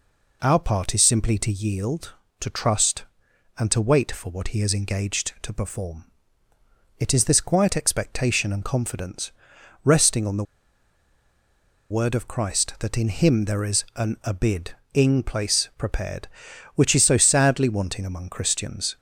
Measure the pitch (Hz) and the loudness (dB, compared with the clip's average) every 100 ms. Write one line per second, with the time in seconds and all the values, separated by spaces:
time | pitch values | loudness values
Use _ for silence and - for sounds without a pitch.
0 | _ _ _ _ 131 160 - 101 90 107 | _ _ _ _ 2 2 2 0 0 2
1 | - 113 113 107 117 98 107 95 104 160 | 4 4 2 0 0 -2 -4 -4 -4 -6
2 | - - _ _ 104 - 120 107 - - | -10 -20 _ _ -8 -2 0 2 0 -2
3 | - _ _ _ _ - 113 120 110 147 | -12 _ _ _ _ -4 0 2 4 4
4 | - - 92 90 - 107 104 101 98 98 | 2 -8 -8 -6 -4 -2 0 -2 -2 -4
5 | 98 - - - - 107 101 - 90 80 | -2 -4 -6 -10 -10 -6 -6 -6 -8 -10
6 | - _ _ _ _ _ _ _ _ _ | -18 _ _ _ _ _ _ _ _ _
7 | 123 131 - 147 - 180 202 156 - - | 0 2 4 2 2 2 2 0 -2 -4
8 | 101 - 127 - 104 101 - 127 117 - | -6 -2 0 0 -2 -4 -2 -2 -2 -6
9 | 90 - - _ _ - - _ 131 156 | -10 -10 -12 _ _ -20 -20 _ 4 4
10 | - 120 104 98 104 _ _ _ _ _ | 4 2 -2 -4 -6 _ _ _ _ _
11 | _ _ _ _ _ _ _ _ _ 107 | _ _ _ _ _ _ _ _ _ 0
12 | 117 117 - - 101 - - - 110 - | 0 -2 -4 -4 -2 -2 -4 -4 -4 0
13 | 113 98 170 117 104 104 104 101 - - | -2 4 4 4 2 -2 -2 -4 -4 -4
14 | 110 - - 95 117 92 85 - _ 139 | -4 -4 -6 0 0 0 -6 -16 _ 2
15 | 135 135 - 110 104 - - - 104 - | 4 2 0 -4 -2 -2 -2 -6 -4 -4
16 | 95 95 - - - - - - 143 143 | -4 -8 -12 -20 -20 -20 -6 2 4 4
17 | - 127 - 143 139 131 131 104 92 - | 4 4 4 6 4 4 0 0 -4 -6
18 | 95 90 90 - 92 - 101 - - - | -6 -8 -10 -6 -4 -4 -6 -8 -8 -6